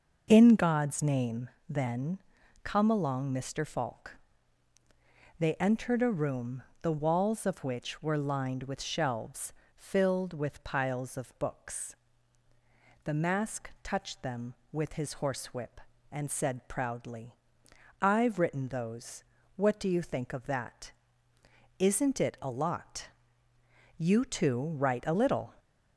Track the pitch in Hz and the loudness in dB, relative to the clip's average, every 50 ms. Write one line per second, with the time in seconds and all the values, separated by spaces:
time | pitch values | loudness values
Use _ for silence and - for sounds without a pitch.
0 | _ _ _ _ _ - 214 220 233 240 226 - 180 170 160 151 147 143 - - | _ _ _ _ _ 10 12 12 12 12 10 8 6 2 2 2 0 -2 -2 -2
1 | 151 147 139 131 123 117 113 117 127 - _ _ _ - 147 143 131 120 120 120 | 0 0 0 0 -2 -2 -4 -6 -8 -10 _ _ _ -6 -4 -2 -2 -2 -2 -4
2 | 131 156 190 196 _ - _ _ - - _ - _ - - 202 208 220 226 208 | -4 -4 -6 -8 _ -20 _ _ -20 -20 _ -16 _ -2 0 2 4 4 2 2
3 | 165 139 131 127 139 139 131 131 - - - - 156 - - 139 120 110 - - | 0 0 -2 -2 -2 -2 -2 -4 -4 -6 -6 -6 -6 -4 -4 -6 -6 -6 -8 -14
4 | _ - - - _ _ _ _ _ _ _ _ _ _ _ _ _ _ _ _ | _ -20 -20 -20 _ _ _ _ _ _ _ _ _ _ _ _ _ _ _ _
5 | _ _ _ - - - _ - 160 160 151 - 180 196 226 - - - 247 226 | _ _ _ -20 -20 -20 _ -2 0 0 0 2 2 2 2 0 0 -2 0 0
6 | 247 247 214 156 151 143 135 127 120 120 131 127 - - - _ - 170 160 147 | 2 0 0 0 0 -2 -2 -2 -4 -6 -8 -10 -12 -16 -20 _ -2 -2 -2 0
7 | 147 160 165 180 196 214 226 - - 196 175 - - 135 123 120 - - - - | 0 0 2 2 2 0 -2 -2 -2 -4 -4 -2 -6 -6 -6 -6 -8 -12 -12 -6
8 | - 156 151 147 139 143 139 139 131 131 131 131 131 131 139 - - - - - | -4 -2 -2 0 0 0 -2 -2 -2 -4 -4 -6 -6 -8 -8 -8 -6 -6 -2 0
9 | 156 135 120 110 117 143 - - - - - - _ _ _ - - - - 196 | 0 0 0 -2 -6 -10 -12 -12 -12 -12 -14 -18 _ _ _ -20 -14 0 2 2
10 | 190 185 185 185 185 180 170 147 147 143 - - _ - - 139 131 131 127 123 | 4 4 2 0 -2 -6 -4 -4 -4 -4 -4 -8 _ -4 -2 0 0 0 -2 -4
11 | 131 127 - 135 120 - - _ 151 127 - _ _ - - - - - - _ | -6 -6 -8 -10 -10 -10 -6 _ -4 -4 -4 _ _ -12 -10 -10 -10 -12 -14 _
12 | _ _ _ _ _ _ _ _ _ _ _ _ _ _ _ _ _ - - _ | _ _ _ _ _ _ _ _ _ _ _ _ _ _ _ _ _ -20 -20 _
13 | _ - 147 151 160 175 185 202 220 220 - - - - - _ _ - - 196 | _ -4 -2 0 0 0 0 0 -2 -4 -8 -12 -12 -16 -20 _ _ -4 -4 -4
14 | _ - - - - 131 123 120 120 123 123 _ _ _ - 151 151 - - - | _ -8 -14 -10 -8 -8 -8 -6 -8 -10 -12 _ _ _ -4 -4 -4 -4 -4 -6
15 | 151 - - - 151 139 123 - - - - 123 113 - _ - - - _ _ | -6 -6 -6 -4 -4 -4 -4 -4 -10 -10 -10 -10 -10 -10 _ -20 -20 -20 _ _
16 | _ - - 147 147 139 - - 156 139 127 127 _ _ - - 127 120 120 120 | _ -12 -8 -8 -6 -6 -4 -2 -2 -2 -2 -4 _ _ -6 -4 -4 -4 -6 -8
17 | - 123 117 113 113 120 - _ _ _ _ _ _ - - - - - - _ | -10 -12 -12 -12 -14 -16 -20 _ _ _ _ _ _ -20 -20 -20 -20 -20 -6 _
18 | - 196 208 220 240 247 208 175 170 - - 139 131 123 135 127 117 113 117 117 | 2 2 4 4 2 2 2 2 0 0 0 -4 -6 -4 -4 -6 -6 -6 -8 -10
19 | - - - - _ _ _ _ _ _ _ - 190 214 208 - - 190 180 175 | -12 -14 -18 -18 _ _ _ _ _ _ _ 2 2 2 2 2 -2 0 0 0
20 | 160 - - 131 123 - - 127 - - 139 123 113 110 - _ - - - _ | -2 -2 -4 -6 -4 -6 -8 -10 -6 -4 -4 -4 -4 -8 -14 _ -20 -20 -20 _
21 | _ _ _ _ _ _ _ _ - - _ _ - _ _ _ 190 196 202 - | _ _ _ _ _ _ _ _ -20 -20 _ _ -20 _ _ _ 0 2 2 2
22 | 285 277 - - 165 120 - - - 135 117 127 151 175 147 98 - - - - | 0 0 2 2 0 -2 -2 -4 -8 -6 -4 -2 -2 -2 -2 -6 -8 -12 -14 -14
23 | - - _ _ _ _ _ _ _ _ _ _ _ _ _ _ - - - - | -14 -14 _ _ _ _ _ _ _ _ _ _ _ _ _ _ -20 -20 -8 -4
24 | 160 170 202 226 262 - - - 185 143 120 120 139 165 165 131 139 135 123 123 | 2 2 4 2 2 -2 -2 0 2 2 2 0 -2 -4 -2 0 0 0 0 0
25 | - 156 160 196 247 277 143 110 113 - - - _ _ _ _ _ _ _ | -2 -2 2 2 2 2 2 0 -4 -8 -16 -20 _ _ _ _ _ _ _